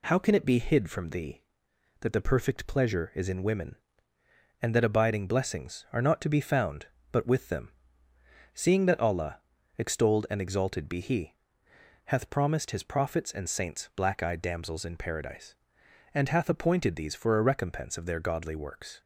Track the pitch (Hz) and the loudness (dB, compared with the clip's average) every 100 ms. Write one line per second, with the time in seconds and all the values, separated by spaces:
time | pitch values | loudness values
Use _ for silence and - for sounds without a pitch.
0 | - 180 - 208 - 123 - 147 87 - | 2 2 4 4 4 2 4 2 2 -6
1 | 82 73 76 - _ _ _ _ _ _ | -6 -8 -8 -12 _ _ _ _ _ _
2 | 113 110 - 127 - - - 143 123 90 | -2 0 4 2 2 -4 -4 0 2 0
3 | 80 - 92 92 98 107 76 - _ _ | -4 -4 -4 -2 -2 -2 -6 -12 _ _
4 | _ _ _ _ _ _ 117 117 113 110 | _ _ _ _ _ _ 2 4 4 4
5 | 113 107 95 123 - 87 64 - - 117 | 4 2 0 0 0 -8 -10 -16 -6 0
6 | 131 - 160 147 - 139 92 73 - _ | 2 2 2 0 2 0 0 -6 -16 _
7 | _ 117 117 123 - 78 58 _ _ _ | _ -2 2 0 0 -6 -6 _ _ _
8 | _ _ _ - - - - 190 185 - | _ _ _ -20 -20 -2 2 4 4 4
9 | 113 92 76 - _ _ _ - 117 - | 2 2 -4 -8 _ _ _ -6 -4 4
10 | 113 107 104 104 90 98 95 92 73 87 | 6 6 2 -4 -2 0 0 -2 -6 -6
11 | - 120 76 _ _ _ _ - - _ | -2 -2 -2 _ _ _ _ -20 -20 _
12 | - 127 - 143 143 156 - 101 - - | -4 -4 -2 0 2 0 -2 -8 -2 -2
13 | 135 170 - - 90 - 87 - - - | 0 -2 -4 -8 -6 -4 -4 -6 -10 -2
14 | 95 95 85 85 87 85 82 80 85 82 | 0 0 -4 -2 -4 -4 -6 -8 -8 -8
15 | - 80 73 - - _ _ _ _ - | -6 -6 -8 -12 -18 _ _ _ _ -20
16 | _ 147 135 165 175 165 165 180 107 82 | _ -2 2 2 0 0 2 2 0 -2
17 | 78 - 113 110 113 135 87 - 65 - | -6 -2 2 4 4 2 -4 -6 -8 -8
18 | 85 82 85 82 80 78 71 - - - | -4 -4 -2 -4 -4 -8 -8 -12 -18 -18